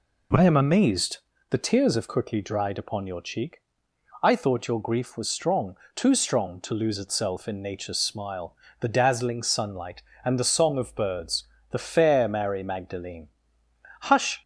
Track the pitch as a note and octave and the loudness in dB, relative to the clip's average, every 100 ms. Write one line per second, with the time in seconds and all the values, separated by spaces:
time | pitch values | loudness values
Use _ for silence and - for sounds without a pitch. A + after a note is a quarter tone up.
0 | _ _ _ B2+ F#3 D3 C#3 F#3+ E3 F#2 | _ _ _ 6 8 6 6 6 4 2
1 | - - _ _ _ B2+ - A#3+ C#4 A#2 | -4 -6 _ _ _ -2 2 4 4 2
2 | - C3 - G#2+ G2 G#2 G2+ G2+ - G#2+ | 0 -4 -2 -4 -2 -2 -2 -4 -6 -6
3 | G2 F2 - - C#3+ - _ _ _ _ | -4 -8 -8 -6 -6 -8 _ _ _ _
4 | _ - F#3+ A#3 C#3 B2 - A2+ G#2 A#2 | _ 0 2 2 2 0 0 -2 0 -2
5 | B2 - G#2+ - D#3+ F#3 G2 - - - | -2 -8 -6 -4 0 0 -2 -12 -16 0
6 | B3+ C4+ - B2+ F#2 F#2 - A2 A2 G2+ | 2 2 2 0 0 -10 -6 -2 -2 -4
7 | G2 - G#2 F#2 - G2+ G2+ G2 - - | -6 -4 -2 -4 -6 -6 -8 -8 -8 -4
8 | - G#2+ G2+ F#2 E2+ _ - _ A#2+ B2+ | -4 -6 -8 -8 -10 _ -20 _ -2 2
9 | B2+ A#2+ A#2+ A#2+ - - G#2 F#2+ F2 - | 2 2 -4 -4 -4 -2 -4 -8 -12 -14
10 | _ _ B2+ B2+ B2 - D#3+ C#3 A#2+ - | _ _ -2 0 0 2 2 2 -4 -4
11 | G2+ F2+ - - - _ _ B2+ - - | -4 -4 -6 -8 -8 _ _ -8 0 4
12 | D#3+ C#3 A2+ G#2 G2+ G2 F#2+ F#2 F2+ F#2 | 4 4 2 0 -2 -4 -6 -8 -8 -10
13 | F2 E2+ D#2+ _ _ _ _ _ - - | -10 -14 -18 _ _ _ _ _ -20 -14
14 | - C#4 - - | 2 2 2 -6